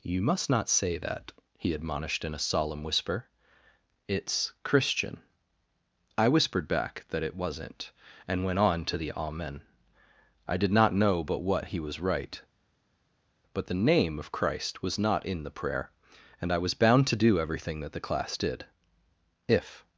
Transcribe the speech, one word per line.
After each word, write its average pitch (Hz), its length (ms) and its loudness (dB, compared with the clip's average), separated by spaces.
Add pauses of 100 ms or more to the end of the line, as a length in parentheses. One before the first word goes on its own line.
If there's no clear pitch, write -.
"You 90 200 -2
must 156 280 0
not 120 180 2
say 87 300 0
that," - 340 -8 (280)
he 82 160 0
admonished 76 500 -4
in 80 80 -4
a - 160 -4
solemn 76 320 -2
whisper; 85 460 -2 (800)
"it's - 440 -2 (120)
Christian." - 580 0 (960)
I 110 100 6
whispered 127 400 2
back - 420 -2
that 80 120 -4
it 78 140 -4
wasn't, 87 560 -8 (340)
and 92 200 -2
went 92 160 0
on 85 240 4
to - 120 -4
the 78 140 -4
"Amen." 76 500 -6 (840)
I 92 100 -2
did 92 140 2
not 110 240 6
know 95 300 4
but 76 180 -2
what 90 280 0
he 92 100 -4
was 76 200 -6
right, 85 400 -4 (1120)
but 95 160 -4
the 90 60 -4
name 98 460 2
of - 120 -12
Christ - 500 -4
was 95 160 -4
not 101 280 0
in 85 180 -4
the 71 80 -8
prayer, 67 400 -4 (480)
and 87 100 -4
I 87 100 2
was 90 140 -2
bound 123 340 6
to 113 100 0
do 98 240 6
everything 80 400 -4
that 76 100 -8
the 82 80 -8
class - 380 -4
did. 71 300 -4 (840)
If - 360 2 (140)